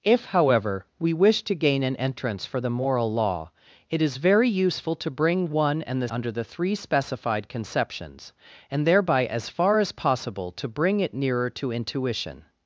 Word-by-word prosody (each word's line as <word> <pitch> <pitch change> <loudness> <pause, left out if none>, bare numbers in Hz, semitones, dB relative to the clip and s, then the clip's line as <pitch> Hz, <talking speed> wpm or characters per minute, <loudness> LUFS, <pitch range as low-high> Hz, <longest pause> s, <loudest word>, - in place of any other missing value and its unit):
If, 235 +4 +4
however, 115 - +2
we 165 0 +1
wish 205 +6 +5
to 205 - -1
gain 145 -6 +2
an 130 0 0
entrance 125 -6 -3
for 130 - -4
the 125 -1 -2
moral 120 -2 0
law, 90 -7 -1 0.4
it 165 0 0
is 145 -5 +1
very 200 - +5
useful 185 -5 0
to - - -5
bring 165 +5 +1
one 150 0 +1
and 130 -1 -3
the 125 - -1
under 120 +1 -4
the 115 +1 -4
three 180 - -3
specified 120 - -2
conceptions, 105 - -5 0.4
and 145 +3 -1
thereby 170 -8 +5
as 115 -1 -5
far 200 +5 +3
as 205 -3 +1
possible 95 -8 -2
to 140 - -6
bring 170 - +1
it 180 - -2
nearer 125 -2 0
to 130 0 -5
intuition. 120 +1 -4
135 Hz, 180 wpm, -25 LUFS, 120-170 Hz, 0.4 s, wish